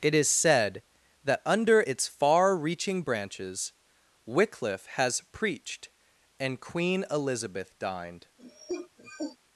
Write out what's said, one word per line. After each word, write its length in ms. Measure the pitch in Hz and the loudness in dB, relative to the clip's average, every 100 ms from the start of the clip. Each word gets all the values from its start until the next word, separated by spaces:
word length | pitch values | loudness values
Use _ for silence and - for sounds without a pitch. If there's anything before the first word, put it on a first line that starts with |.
It 140 | 156 | 4
is 140 | 151 135 | 4 4
said 520 | - 170 135 104 98 _ _ _ _ | 4 4 4 2 -4 _ _ _ _
that 180 | 139 127 - | -2 -2 2
under 360 | 202 220 220 | 2 6 4
its 280 | 135 131 - | 4 -4 -6
far 480 | - 147 165 190 | 0 4 6 4
reaching 460 | 185 151 170 - 185 | 2 -2 -2 -2 -4
branches 720 | 147 113 98 - 92 95 - _ _ _ _ _ - | -2 -4 -4 -8 -10 -8 -10 _ _ _ _ _ -4
"Wycliffe 600 | 131 220 - 113 95 - - | 0 0 0 -6 -6 -8 -2
has 240 | 127 - _ | -2 -2 _
preached 560 | - 214 151 - - - _ _ _ _ _ | -6 -4 -4 -10 -14 -16 _ _ _ _ _
and 220 | 135 127 | -6 -6
Queen 460 | - 170 175 185 190 | -8 -2 0 -2 -2
Elizabeth 680 | 147 139 120 110 92 92 _ | -4 -2 -4 -6 -8 -12 _
dined." 480 | 101 92 87 87 - _ - - - 359 - _ - - 285 - _ | -8 -6 -10 -16 -20 _ -20 -20 -10 -10 -10 _ -20 -10 -10 -10 _